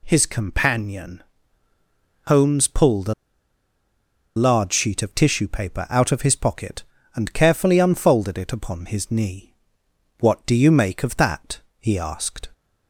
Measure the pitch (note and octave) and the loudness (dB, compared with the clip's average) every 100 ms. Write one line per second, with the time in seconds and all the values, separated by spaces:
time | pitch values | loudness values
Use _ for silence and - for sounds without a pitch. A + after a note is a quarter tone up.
0 | - D#3 - - G2+ - C#3+ A#2 G#2 G2 | 0 0 0 -4 -4 0 0 -2 -6 -10
1 | E2+ F2 _ _ _ _ _ _ _ _ | -14 -18 _ _ _ _ _ _ _ _
2 | _ _ - D3 C#3+ C#3+ - - D3+ G#2 | _ _ 2 4 4 0 0 2 2 2
3 | F#2+ A2 _ _ _ _ _ _ _ _ | -4 -8 _ _ _ _ _ _ _ _
4 | _ _ _ A2+ B2+ A#2 F#2+ - G#2+ G2 | _ _ _ 0 2 2 0 -2 -2 -4
5 | G#2+ - D3+ - G2+ - F#2+ - - B2 | -6 0 0 0 -4 -6 -6 -8 -2 0
6 | B2+ C3+ C#3 - B2+ - - - - _ | 0 0 -2 0 -2 -4 -14 -16 -20 _
7 | _ - G#2 - D#3+ D#3+ F#3+ F3+ F3+ F3 | _ -8 -6 2 2 4 2 4 2 2
8 | E3+ B2 G2 F#2 F#2 A2+ - F2 F2 G#2 | 2 2 0 -8 -8 -8 -8 -10 -6 -8
9 | - A2+ G#2 F#2 _ _ _ _ _ _ | -4 -2 -4 -8 _ _ _ _ _ _
10 | _ _ A2+ - - A#2+ D3 D#3 G2 - | _ _ 0 0 0 4 6 6 2 -4
11 | C3 - C3+ D2+ _ - _ _ A2+ F#2+ | -6 0 -2 -2 _ -18 _ _ -4 -2
12 | D#2+ D#2 - - - _ _ _ | -4 -8 -10 -10 -18 _ _ _